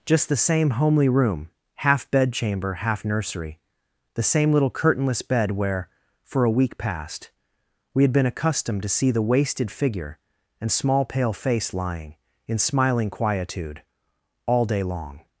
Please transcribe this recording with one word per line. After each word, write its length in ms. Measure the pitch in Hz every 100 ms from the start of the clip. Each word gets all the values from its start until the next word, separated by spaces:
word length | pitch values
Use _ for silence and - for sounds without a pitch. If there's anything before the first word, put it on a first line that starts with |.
Just 240 | - 156 -
the 80 | 143
same 340 | - 160 156
homely 360 | 113 151 151 135
room 420 | 127 120 80 78 _ _
half 340 | - 143 139 -
bedchamber, 640 | 135 127 - 110 98 95
half 300 | 90 110 104
nursery 540 | 107 107 101 87 78 76 _ _ _ _ _
the 80 | -
same 280 | - 156 151
little 180 | 151 135
curtainless 520 | - 160 117 135 120
bed 300 | - 127 101
where, 360 | 98 98 95 90 _ _ _
for 220 | _ 135
a 80 | 120
week 260 | 113 131 -
past, 520 | 110 82 76 - - _ _ _ _ _ _
we 100 | 131
had 80 | 139
been 140 | 135
accustomed 560 | 127 - 160 143 - 104
to 80 | 101
see 200 | - 131
the 120 | 113
wasted 500 | 110 127 143 - 110
figure 480 | - 139 98 73 - _ _ _ _
and 100 | 110
small 360 | - 139 135
pale 260 | 135 135 120
face 420 | 104 135 117 -
lying, 440 | 92 90 85 78 - _ _
in 120 | - 110
smiling 520 | - 139 131 120 107
quietude, 720 | - 110 101 90 95 80 76 _ _ _ _ _ _
all 200 | - 123
day 180 | 113 104
long. 380 | 92 87 76 71 _ _